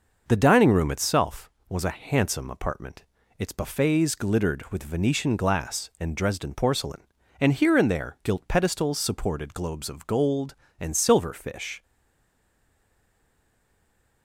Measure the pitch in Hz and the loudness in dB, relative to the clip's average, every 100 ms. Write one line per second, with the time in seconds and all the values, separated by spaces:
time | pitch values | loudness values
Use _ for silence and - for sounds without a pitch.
0 | _ _ - 113 135 233 180 95 78 67 | _ _ -2 4 6 8 8 6 2 -2
1 | - 147 82 - - _ _ 92 87 - | 0 0 0 -6 -18 _ _ -4 -4 -6
2 | - 139 92 - 65 64 - - 65 - | -2 0 0 -4 -8 -6 -6 -6 -12 -16
3 | _ _ _ _ 98 - - - 147 156 | _ _ _ _ -10 -8 -8 0 2 2
4 | 156 - 101 110 98 69 - 90 71 85 | 0 -2 0 2 2 -2 -6 -10 -6 0
5 | 107 147 147 110 95 95 - - - _ | 0 0 0 0 0 0 -2 -10 -12 _
6 | 82 78 98 95 71 - 123 139 147 - | -6 -2 -2 -2 -8 -2 0 0 -6 -12
7 | _ _ _ _ 139 139 311 311 139 85 | _ _ _ _ 2 4 4 4 4 0
8 | 62 - - 95 - 180 180 - 151 147 | -4 -6 -4 -4 0 0 0 -2 -4 -2
9 | - 98 101 76 73 - 87 78 - 73 | -4 -2 -4 -4 -8 -6 -6 -6 -10 -12
10 | - 113 143 139 139 - _ _ - 156 | -2 0 2 0 -6 -12 _ _ -6 -2
11 | - 226 82 - - - - - _ _ | 4 2 2 -10 -12 -12 -12 -14 _ _
12 | _ _ _ _ _ _ _ _ _ _ | _ _ _ _ _ _ _ _ _ _
13 | _ _ _ _ _ _ _ _ _ _ | _ _ _ _ _ _ _ _ _ _
14 | _ _ | _ _